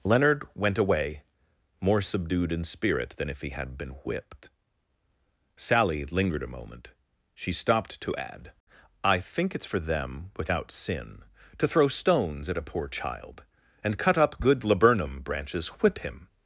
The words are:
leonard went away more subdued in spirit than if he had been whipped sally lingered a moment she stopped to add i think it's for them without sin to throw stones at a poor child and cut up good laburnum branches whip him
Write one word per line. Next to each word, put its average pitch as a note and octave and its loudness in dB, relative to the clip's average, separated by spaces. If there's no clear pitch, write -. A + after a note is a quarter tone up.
leonard C#3+ 4
went G2+ 0
away D#2 0
more G2+ 2
subdued F2 0
in E2+ -2
spirit D2+ -4
than D2 -4
if C#2 -10
he D2 -8
had C2+ -8
been C2+ -10
whipped - -10
sally F2 2
lingered E2+ 0
a A#1+ -8
moment A#1+ -14
she - -6
stopped - 0
to - -4
add - -12
i G2 4
think F3+ -2
it's - -6
for G#2 -2
them D#2+ -4
without E2 -4
sin A1+ 0
to D3+ 2
throw C#3+ 6
stones F2+ 2
at E2+ -2
a E2 -6
poor D#2 -6
child - -8
and G#2+ -2
cut F#3 2
up D3+ 2
good B2+ 4
laburnum F#2+ 4
branches D2 -4
whip G#3 4
him C2 -10